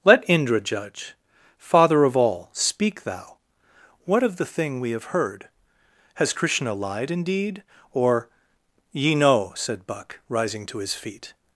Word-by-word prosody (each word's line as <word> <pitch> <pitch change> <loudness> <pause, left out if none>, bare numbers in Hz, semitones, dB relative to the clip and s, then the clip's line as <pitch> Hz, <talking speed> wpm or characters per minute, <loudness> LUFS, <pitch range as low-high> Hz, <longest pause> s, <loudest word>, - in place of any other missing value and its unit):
"Let 210 +4 +8
Indra 140 -11 +3
judge. 100 0 -7 0.5
Father 165 -3 +6
of 135 -2 +3
all, 105 -8 +1
speak 210 -1 0
thou! - - -10 0.7
What 210 +7 +2
of 220 -8 0
the 170 - -2
thing 145 -6 -4
we 120 -2 -4
have 115 -1 -6
heard? - - -3 0.7
Has - - +1
Krishna 110 - -1
lied 100 +7 -5
indeed? 190 +4 -3 0.3
Or" 125 -2 +1 0.6
"Ye 150 +3 +1
know," 135 - +4
said - - -5
Buck, - - -12
rising 110 -2 -3
to - - -9
his 100 -1 -3
feet. - - -13
135 Hz, 145 wpm, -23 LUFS, 110-175 Hz, 0.7 s, Let